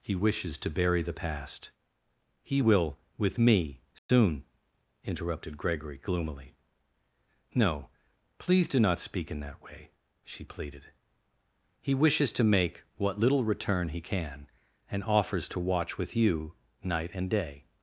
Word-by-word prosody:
He 100 - -2
wishes 100 -4 0
to - - -3
bury 90 +1 +2
the 85 +1 -5
past" 75 -3 -6 0.7
"He 140 - 0
will, 100 - +4 0.2
with 100 +1 0
me, 95 - +4
soon," 95 - +3 0.6
interrupted 80 -3 -5
Gregory, 75 -3 -3
gloomily. 75 -5 -5 1.0
"No; 85 - +1 0.5
please 180 -1 +3
do 135 - +2
not 90 -6 +4
speak 85 -5 -2
in 75 - -6
that 70 -1 -11
way," - - -17 0.3
she - - -11
pleaded. 70 -2 -11 0.9
"He 135 -1 0
wishes 145 -2 +4
to 120 - +2
make 95 -6 +2
what 100 0 -2
little 130 +4 +4
return 100 -5 0
he 85 +2 -6
can, 80 -6 -5 0.4
and 100 0 -3
offers 105 -5 +1
to - - -4
watch 90 -1 -1
with 90 - -4
you 85 -8 +1 0.3
night 85 -2 -2
and 95 -1 -3
day." 80 -10 -2
90 Hz, 140 wpm, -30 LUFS, 80-105 Hz, 1.0 s, will